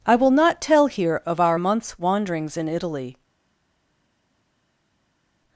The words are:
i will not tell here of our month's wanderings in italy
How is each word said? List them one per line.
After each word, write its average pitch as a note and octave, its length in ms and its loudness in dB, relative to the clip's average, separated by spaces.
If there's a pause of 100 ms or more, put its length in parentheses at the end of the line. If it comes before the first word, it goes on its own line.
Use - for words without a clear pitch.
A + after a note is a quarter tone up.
i A3+ 120 4
will C4 160 4
not D#4 300 2
tell D4 260 4
here E3 400 -2
of E3+ 120 -4
our E3+ 200 2
month's G3+ 420 -4
wanderings F3 560 -4
in D#3+ 140 -6
italy D#3 480 -8 (2500)